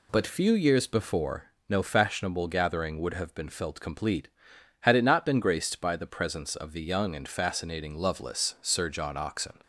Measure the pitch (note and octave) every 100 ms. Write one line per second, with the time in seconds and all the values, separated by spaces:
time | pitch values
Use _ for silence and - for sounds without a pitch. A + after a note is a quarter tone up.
0 | _ A2 - - G3 A3+ D3+ C3 - A2+
1 | - F2+ C#2+ - - _ - G2 F2+ A2
2 | G#2+ - G2 F2+ E2+ F2+ F2 E2+ D#2+ D#2
3 | E2+ F2 E2 - D#2 - E2 - - D2+
4 | A2 E2+ - _ - - _ _ - B2
5 | B2 E3 - C3 G2+ E2 - - F2+ E2+
6 | - - E2+ E2 D2 - D#2 E2 D#2+ F#2
7 | G#2 D2 C2+ - F2+ - E2 E2 D2+ D2+
8 | F#2 E2+ B1+ - - - - - E2 D2
9 | D2+ C#2+ D2+ - - -